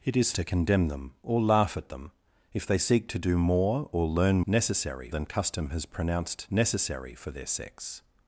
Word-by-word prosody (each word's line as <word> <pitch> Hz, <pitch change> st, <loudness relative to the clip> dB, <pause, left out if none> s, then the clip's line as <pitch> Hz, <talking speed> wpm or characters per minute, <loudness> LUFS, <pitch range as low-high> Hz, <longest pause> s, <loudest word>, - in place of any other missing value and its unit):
It 130 Hz, -1 st, -1 dB
is 120 Hz, -1 st, +4 dB
to 90 Hz, -6 st, -2 dB
condemn 90 Hz, 0 st, +2 dB
them, 70 Hz, -2 st, -10 dB
or 115 Hz, 0 st, +1 dB
laugh 105 Hz, -3 st, +4 dB
at -, -, -8 dB
them, 70 Hz, +3 st, -13 dB, 0.4 s
if -, -, -5 dB
they 95 Hz, -, +3 dB
seek 115 Hz, +5 st, +3 dB
to -, -, -4 dB
do 90 Hz, -1 st, +1 dB
more 95 Hz, +11 st, +2 dB
or 85 Hz, -1 st, 0 dB
learn 90 Hz, +4 st, +3 dB
necessary 85 Hz, -, 0 dB
than 75 Hz, -1 st, -5 dB
custom 75 Hz, -3 st, -2 dB
has 80 Hz, 0 st, -5 dB
pronounced 85 Hz, +1 st, -4 dB
necessary 65 Hz, -, 0 dB
for -, -, -12 dB
their -, -, -11 dB
sex. -, -, -5 dB
90 Hz, 190 wpm, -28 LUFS, 80-105 Hz, 0.4 s, is